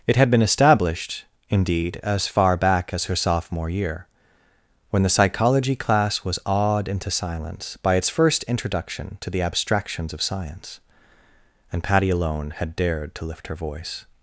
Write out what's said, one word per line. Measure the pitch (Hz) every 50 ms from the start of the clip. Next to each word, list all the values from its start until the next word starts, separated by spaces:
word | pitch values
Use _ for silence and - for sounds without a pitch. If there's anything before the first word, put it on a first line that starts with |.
| _
It | - 123
had | 120 135 123
been | 120 117
established, | 110 104 - - 135 147 151 107 92 85 80 - - - - - - _ _ _ _ _
indeed, | 104 98 92 90 87 82 85 87 - - -
as | 104 104 98 -
far | - - 104 98 92 92
back | 87 92 92 95 90 87 - -
as | 87 -
her | - 92
sophomore | - - 92 85 82 - - 87 82 82 82
year, | 87 101 101 82 78 82 - _ _ _ _ _ _ _ _ _ _ _ _ _ _ _ _ _
when | - 98 95
the | 92
psychology | - - 101 95 - - 113 120 135 139 127 131 135
class | - - - 110 107 104 104 - - -
was | 92 87 - _
awed | 98 98 101 104 107 104 104 98 95
into | 98 90 - 101
silence | - - - 85 85 82 78 82 90 - - - - - -
by | 95 92
its | 92 - -
first | - - 165 160 - - -
introduction | - 120 117 - 101 95 85 - - - - 78 - 92 -
to | - 92
the | 90 92 87
abstractions | 87 85 - - - 107 101 - - - - 82 78 -
of | 78 -
science, | - 98 95 87 76 80 95 - - - - _ _ _ _ _ _ _ _ _ _ _ _ _ _ _ _ _ _
and | - 87 -
Patty | - 98 98 95 95
alone | 90 87 85 80 78 76 73 76 76
had | - 87 80 80
dared | - 90 87 82 78 76 76 _
to | - 85
lift | 80 80 - - -
her | 80
voice. | 82 82 76 73 76 80 - - - - _ _ _